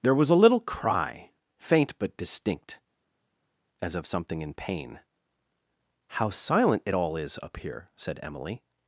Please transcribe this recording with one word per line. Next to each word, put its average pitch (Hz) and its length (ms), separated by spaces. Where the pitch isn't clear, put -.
There 131 120
was 143 160
a 170 40
little 220 240
cry, - 680
faint 156 420
but 98 180
distinct, - 600
as 87 140
of 82 120
something 85 340
in 76 120
pain. 67 460
"How 107 140
silent 165 560
it 95 80
all 85 240
is 76 260
up - 140
here!" 69 400
said - 260
Emily. 73 400